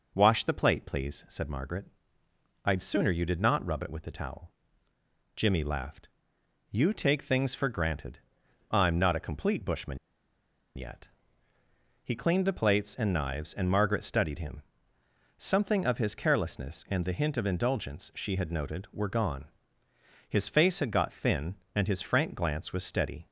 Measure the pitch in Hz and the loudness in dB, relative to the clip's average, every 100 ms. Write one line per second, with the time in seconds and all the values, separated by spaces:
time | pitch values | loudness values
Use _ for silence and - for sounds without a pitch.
0 | _ 95 104 113 - 156 135 82 - 71 | _ 6 6 6 0 2 2 2 -2 -4
1 | 69 - - - 71 69 69 90 - _ | -4 -6 -8 -6 -4 -4 -4 -6 -8 _
2 | _ _ _ _ _ _ - 95 - - | _ _ _ _ _ _ -2 0 0 0
3 | 135 85 85 85 110 147 87 76 76 73 | 2 2 0 2 2 0 -2 -4 -4 -8
4 | - - 67 - - _ _ _ _ _ | -10 -8 -8 -8 -18 _ _ _ _ _
5 | _ _ _ - 107 90 73 73 65 - | _ _ _ -2 2 2 0 -4 -6 -14
6 | - _ _ _ _ _ _ 104 160 220 | -20 _ _ _ _ _ _ 0 2 2
7 | 156 143 - 131 135 - 135 107 82 76 | 0 0 0 0 0 -2 -4 0 -2 -2
8 | 65 - _ _ _ _ _ 107 90 85 | -8 -14 _ _ _ _ _ 2 4 4
9 | 92 80 - 76 196 214 95 80 - 67 | 2 2 -4 -2 -2 -2 -2 -4 -4 -10
10 | _ _ _ _ _ _ _ - 62 - | _ _ _ _ _ _ _ -12 -10 -12
11 | - _ _ _ _ _ _ _ _ _ | -20 _ _ _ _ _ _ _ _ _
12 | - 117 170 185 185 185 110 101 - - | -6 0 2 2 0 2 4 4 2 0
13 | 107 80 67 69 78 - 92 95 104 101 | 2 2 0 -4 -6 -2 2 4 4 2
14 | - 117 85 73 78 69 - _ _ _ | 0 0 0 -4 -8 -10 -16 _ _ _
15 | _ _ _ _ - 196 202 202 143 120 | _ _ _ _ 0 0 2 2 2 0
16 | 107 - 160 135 87 - 69 - - 95 | -2 0 2 2 0 -4 -8 -8 -2 0
17 | 87 90 151 139 101 90 120 131 - 73 | 0 0 0 0 0 0 0 -2 -6 -8
18 | - - - 95 82 82 71 82 - 104 | -10 -8 -4 -2 -2 -2 -4 -6 -8 -6
19 | 104 113 98 67 69 _ _ _ _ _ | -2 0 -2 -4 -10 _ _ _ _ _
20 | _ - _ 107 - 156 180 - 131 101 | _ -20 _ -2 2 2 2 2 0 0
21 | - - 131 78 78 - _ 104 98 95 | 0 -2 0 0 -2 -8 _ -2 0 0
22 | - 127 160 - 82 76 - 92 - 107 | 0 0 0 -2 0 0 -4 -4 -2 -2
23 | 76 78 - | -2 -4 -14